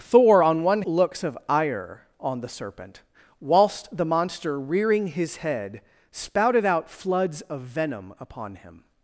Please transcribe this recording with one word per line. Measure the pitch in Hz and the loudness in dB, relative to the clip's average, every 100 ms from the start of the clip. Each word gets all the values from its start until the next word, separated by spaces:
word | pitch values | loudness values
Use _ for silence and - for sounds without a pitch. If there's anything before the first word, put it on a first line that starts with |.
Thor, | - 240 233 196 | 6 6 8 8
on | 160 160 | 6 2
one | 170 208 175 | 0 0 0
looks | 165 180 - | 0 0 0
of | 165 117 - | -8 -8 -2
ire | 147 156 107 87 95 _ _ | 0 0 -4 -8 -16 _ _
on | 139 127 | -6 -6
the | 117 | -10
serpent, | - 104 - 95 - _ _ _ _ | -10 -12 -12 -20 -20 _ _ _ _
whilst | 139 175 202 - - 165 | 2 4 4 0 -12 -4
the | 160 | 0
monster, | 165 180 - 165 143 | 0 -2 -6 -6 -6
rearing | 135 180 220 214 196 | -2 -2 2 0 -2
his | 151 160 - | -4 -6 -6
head, | 160 123 98 104 _ _ _ | -6 -4 -6 -12 _ _ _
spouted | - - 202 233 240 202 | -16 -6 0 2 2 2
out | 170 - | 0 -4
floods | - 185 185 185 151 | -10 -2 0 -2 -4
of | - 143 | -10 -10
venom | 127 135 156 110 92 - | -8 -4 -4 -6 -12 -18
upon | 127 - 104 95 | -16 -12 -12 -12
him. | 87 82 _ _ | -20 -20 _ _